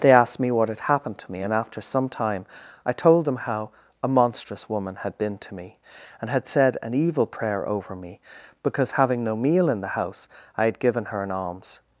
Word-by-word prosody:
They 135 - +9
asked 120 -1 +7
me 125 -1 +1
what 115 -2 +2
had 110 - -7
happened 145 -8 0
to - - -13
me, 90 0 -7
and 100 +3 -2
after 110 0 -2
some 130 0 0
time 105 -6 -3 0.4
I 125 - +2
told 165 +5 +6
them 140 -3 0
how 110 -3 -4 0.3
a - - +2
monstrous 120 -5 +2
woman 100 -3 -4
had 100 -2 -7
been 105 -2 -2
to 100 - -11
me, 90 -1 -13 0.4
and - - -7
had - - -1
said 135 -2 +5
an 115 +2 -5
evil 155 -4 +2
prayer 105 -3 -3
over 100 -2 -4
me, 90 -1 -14 0.4
because 130 -1 0
having 130 -3 +3
no 110 -1 -1
meal 160 +10 +3
in 105 - 0
the 95 - -6
house - - -4 0.3
I 110 - +3
had 115 - 0
given 120 -3 +1
her 100 -1 -5
an 100 - -5
alms. 95 -1 -6
115 Hz, 220 wpm, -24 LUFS, 100-130 Hz, 0.4 s, They